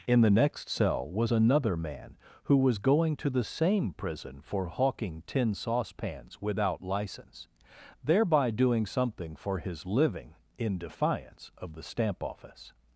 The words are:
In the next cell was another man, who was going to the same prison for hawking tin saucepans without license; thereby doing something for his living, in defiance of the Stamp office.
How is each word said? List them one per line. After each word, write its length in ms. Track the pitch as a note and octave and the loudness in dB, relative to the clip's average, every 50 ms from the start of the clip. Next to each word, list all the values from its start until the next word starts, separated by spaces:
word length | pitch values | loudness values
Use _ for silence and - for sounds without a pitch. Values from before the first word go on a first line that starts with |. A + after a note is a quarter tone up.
| - | 2
In 140 | - B2 A#2+ | 4 6 6
the 100 | A2+ G#2+ | 8 8
next 360 | G2+ A2 C3+ D3+ - - - | 6 6 4 2 0 -6 -10
cell 400 | - - - A2 F#2+ D2 B1+ B1+ | -10 0 0 2 2 2 0 -4
was 240 | D2 F2 G#2 A#2 A2+ | -4 -2 -2 0 2
another 460 | A#2+ A2+ A2 A#2 C3+ D3+ B2+ G#2+ F2+ | 4 4 4 6 4 4 2 0 0
man, 400 | E2 E2 D#2 C#2+ - - A2 - _ _ - - - _ | 0 -2 -6 -6 -10 -14 -16 -18 _ _ -20 -20 -18 _
who 120 | - C#3+ | 2 4
was 220 | C3+ C3 B2+ A#2 | 4 4 2 0
going 380 | G#2 G2+ C3 C#3 D#3 E3 D#3+ D3+ | 2 2 2 2 2 2 0 -2
to 120 | - - C#3+ | -2 -4 -2
the 140 | B2+ B2+ A2+ | -2 -2 -2
same 480 | - - - D#3 F3+ G#3+ G3+ D3+ F#2+ | -2 -2 0 0 2 2 0 0 -2
prison 480 | - - - F2+ D#2 - - - C#2 C#2 | -4 -6 -6 -6 -6 -6 -10 -14 -14 -14
for 240 | - - - G2 F#2 | -10 -6 -4 -4 -4
hawking 580 | E2+ - - C3 C3+ - - A#2 F#2 D#2+ E2 - | -4 -2 -2 -2 -2 0 -4 -8 -6 -6 -10 -14
tin 280 | - - C3+ B2 A2+ G2+ | -4 -2 0 0 0 -2
saucepans 880 | - - A2+ A#2 B2 A2+ - - - - F#2 D#2 C#2 - - - - | -2 -4 -2 -2 -2 -4 -6 -10 -10 -8 -8 -8 -10 -14 -18 -14 -6
without 420 | G2+ G#2 G2 G2+ G#2 F#2+ E2 - | -4 -4 -2 0 0 -2 -2 -4
license; 680 | F#2 F#2 F#2+ G2+ G#2+ G#2 - - - - _ - - _ _ _ _ _ - - - - - _ | -4 -4 -2 -2 -4 -6 -8 -14 -18 -20 _ -20 -20 _ _ _ _ _ -20 -20 -20 -20 -20 _
thereby 480 | - B2 E3 G#3 A3+ F3 D#3 D3 C3+ A#2+ | 0 2 2 2 4 4 4 2 2 2
doing 360 | A2 G#2 B2+ B2+ A#2+ A2+ A2 | 2 4 4 4 4 2 0
something 500 | - - C3 B2+ B2 - - E2+ D#2+ D#2 | 0 0 -2 -2 -2 -2 -6 -10 -10 -10
for 240 | - - G#2 F#2+ F#2 | -6 -4 -2 -2 -2
his 260 | D#2 F#2 E2+ D#2+ - | -2 -4 -6 -6 -4
living, 520 | F#2 G2+ B2 D#3 C#3+ F#2 E2+ B1 B1 - _ _ _ _ | 0 2 2 2 2 0 -6 -12 -14 -20 _ _ _ _
in 220 | - A#2 A2 F#2+ | -4 -2 -2 -2
defiance 760 | F2 E2+ D#2+ - - D3+ E3 D#3 F2+ C2+ - - _ - - _ | -2 -4 -8 -4 -2 0 0 0 -2 -6 -12 -20 _ -20 -20 _
of 160 | - G2+ E2+ | -12 -12 -10
the 100 | D#2+ E2 | -10 -12
Stamp 400 | D#2+ - - - A2+ G#2+ F#2+ _ | -14 -8 -4 -2 -2 -2 -2 _
office. 520 | - C#2 - _ - G#2+ - - - - _ _ _ _ _ | -6 -8 -8 _ -16 -20 -20 -20 -20 -20 _ _ _ _ _